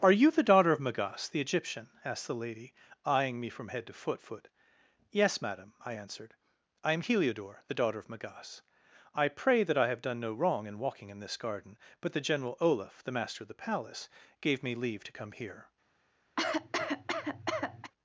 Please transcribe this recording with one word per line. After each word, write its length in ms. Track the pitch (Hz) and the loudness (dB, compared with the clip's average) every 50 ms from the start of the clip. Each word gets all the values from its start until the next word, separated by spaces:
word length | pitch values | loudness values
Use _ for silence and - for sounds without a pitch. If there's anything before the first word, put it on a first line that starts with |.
| - | 10
"'Are 80 | 185 | 8
you 200 | 202 208 262 311 | 8 10 8 6
the 100 | 302 320 | 6 4
daughter 300 | 254 214 196 190 185 170 | 6 8 8 8 8 6
of 80 | 156 135 | 4 2
Magas, 500 | 139 127 113 - 101 98 - - - - | 2 -2 0 0 -2 -2 -2 -8 -10 -4
the 120 | - 151 | -2 -2
Egyptian?' 480 | 135 - - 170 - - - - 113 - _ - - | -2 0 0 -2 -2 -2 -10 -10 -12 -16 _ -10 -6
asked 220 | 135 117 - - | -6 -6 -6 -4
the 80 | - 135 | -6 -4
lady, 400 | 117 117 117 113 110 120 131 _ _ - - - _ _ | -4 -4 -6 -8 -10 -14 -18 _ _ -20 -20 -20 _ _
eyeing 340 | 147 143 135 139 131 123 120 | 2 2 4 4 2 -2 -4
me 100 | 120 110 | -6 -6
from 180 | - - 120 | -6 -8 -10
head 180 | 98 127 123 113 | -6 -6 -6 -6
to 80 | - 104 | -8 -16
foot 260 | - - 165 123 - | -6 -4 -4 -4 -4
foot. 280 | - - 113 101 - - _ _ _ _ _ _ _ _ _ _ _ _ | -6 -12 -12 -12 -12 -20 _ _ _ _ _ _ _ _ _ _ _ _
"'Yes, 320 | - 202 208 196 - - - | 2 2 2 4 2 -2 -4
Madam,' 300 | 107 98 92 95 104 _ _ - | -6 -6 -8 -12 -20 _ _ -10
I 80 | 123 | -10
answered. 440 | 117 107 104 98 - - 110 113 - _ _ _ _ _ _ _ _ _ - | -8 -8 -10 -12 -14 -14 -16 -18 -20 _ _ _ _ _ _ _ _ _ -2
'I 80 | 151 156 | 0 0
am 80 | 165 | 0
Heliodore, 640 | 165 - 240 208 165 127 107 107 101 98 101 - _ | 0 2 2 4 4 2 2 -2 -8 -12 -14 -18 _
the 60 | _ 139 | _ 0
daughter 240 | 139 123 113 104 | 2 2 2 2
of 100 | 107 - | -2 -8
Magas. 540 | - 117 107 - 104 - - - - - - _ _ _ _ _ _ _ - - - _ | -10 -12 -10 -10 -12 -12 -14 -16 -16 -16 -18 _ _ _ _ _ _ _ -20 -20 -8 _
I 120 | 147 147 | 0 0
pray 360 | 143 - - - 262 254 233 202 | 0 0 0 4 4 4 4 4
that 140 | 170 147 | 4 4
I 100 | 139 123 | 4 4
have 160 | 120 123 113 - | 2 2 -2 -2
done 160 | 135 120 120 | -4 -4 -2
no 140 | 120 113 110 | -2 -4 -2
wrong 340 | 113 160 185 147 107 107 | 0 2 2 2 0 -2
in 100 | 104 104 | -6 -8
walking 320 | 104 120 135 - - 107 101 | -4 -4 -4 -6 -6 -14 -14
in 80 | 101 | -12
this 180 | 101 104 - - | -12 -10 -10 -8
garden, 440 | - - 117 104 98 92 95 104 _ - - - _ | -6 -6 -6 -6 -6 -8 -14 -20 _ -20 -20 -20 _
but 140 | - 170 - | -8 -4 -4
the 80 | 151 | -2
General 360 | 135 - 156 143 131 123 123 _ | 0 0 0 0 -2 -6 -2 _
Olaf, 420 | 165 170 147 107 95 - - - - | 4 4 4 4 0 -8 -14 -10 -8
the 60 | 131 | -4
Master 320 | 127 123 107 - - - 110 | -2 -2 -4 -4 -6 -12 -12
of 40 | |
the 80 | 101 110 | -14 -14
Palace, 520 | - - 226 220 165 113 117 - - - - - - - - _ _ | -10 -6 -4 -4 -4 -4 -8 -12 -14 -14 -16 -20 -20 -20 -20 _ _
gave 220 | - 156 139 123 | 0 0 0 2
me 140 | - 127 120 | 0 -4 -4
leave 280 | 117 127 120 110 101 - | -2 -2 -4 -4 -6 -10
to 80 | - | -14
come 200 | - - 113 104 | -12 -10 -12 -12
here. 400 | 101 - 120 98 - - - _ _ _ _ _ _ _ _ _ _ _ _ _ _ - 349 - - 302 - - - - - 320 294 277 - - 330 659 - 302 - - - - 640 587 - - - - - - _ _ | -10 -10 -12 -12 -12 -14 -18 _ _ _ _ _ _ _ _ _ _ _ _ _ _ -4 -2 -2 -2 -4 -4 -4 -6 -4 -2 -2 -4 -6 -4 -6 -6 -4 -4 -6 -8 -6 -6 -4 -4 -2 -4 -6 -8 -14 -18 -20 _ _